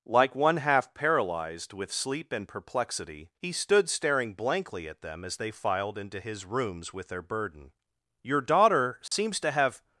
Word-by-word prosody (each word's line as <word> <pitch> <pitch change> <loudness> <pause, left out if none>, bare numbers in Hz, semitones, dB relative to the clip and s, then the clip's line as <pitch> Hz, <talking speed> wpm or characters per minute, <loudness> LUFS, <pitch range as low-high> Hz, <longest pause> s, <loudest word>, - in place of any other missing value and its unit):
Like 125 +2 +5
one 155 +4 +4
half 140 -4 +3
paralyzed 85 - 0
with 100 0 -8
sleep 140 +5 -3
and 100 - -5
perplexity, 75 0 -5
he 180 - -6
stood 200 +3 +4
staring 135 -8 +1
blankly 90 - -3
at 80 - -16
them 80 +4 -11
as 90 - -6
they 110 - -5
filed 100 -1 -2
into 100 0 -9
his 105 -1 -9
rooms 95 -6 -4
with 95 0 -11
their 90 0 -8
burden. 85 -8 -7 0.5
"Your 145 +2 +1
daughter 130 - +5
seems 205 -1 -1
to 155 - +1
have 135 -4 +2
110 Hz, 170 wpm, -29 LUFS, 90-145 Hz, 0.5 s, Like